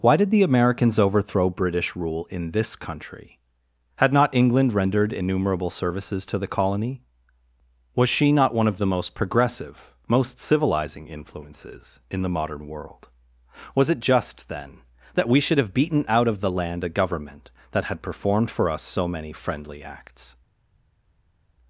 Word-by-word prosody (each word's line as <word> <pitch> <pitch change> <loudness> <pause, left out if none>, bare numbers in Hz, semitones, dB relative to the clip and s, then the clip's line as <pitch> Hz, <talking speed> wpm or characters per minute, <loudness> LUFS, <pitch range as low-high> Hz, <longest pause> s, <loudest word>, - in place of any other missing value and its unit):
Why - - +6
did 200 -1 +2
the 215 -2 +5
Americans 125 - +4
overthrow 100 -2 +2
British 90 -2 -2
rule 85 -1 -5
in 85 -3 -6
this 110 +2 -1
country? - - -13 0.6
Had 135 -1 +4
not 145 0 +5
England 125 0 +4
rendered 105 +2 +1
innumerable 95 -1 -2
services 95 +2 -5
to 100 - -4
the 100 - -5
colony? 105 +8 -2 0.9
Was 125 0 +4
she 145 +3 +4
not 135 -4 +4
one 110 -1 +3
of 100 -4 -1
the 100 - 0
most 90 -2 -2
progressive, 120 - -2
most 125 +1 +1
civilizing 75 - 0
influences 75 -1 -15
in 95 -1 -4
the 90 -1 -2
modern 75 -2 -5
world? 75 0 -14 0.7
Was 135 +4 +4
it 170 - 0
just, 125 -1 0
then, - - -11 0.3
that - - 0
we 130 +4 +6
should 145 +1 +3
have 115 -8 +1
beaten 150 - +1
out 115 +2 +3
of 105 -4 -1
the 95 -3 0
land 85 -1 -4
a 90 - -2
government 80 -6 -4 0.2
that - - -1
had - - -6
performed 105 +3 -1
for 85 - 0
us 75 - -5
so 90 -2 -2
many 80 -3 -7
friendly 75 -2 -9
acts? 60 -3 -15
100 Hz, 160 wpm, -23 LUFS, 85-125 Hz, 0.9 s, Why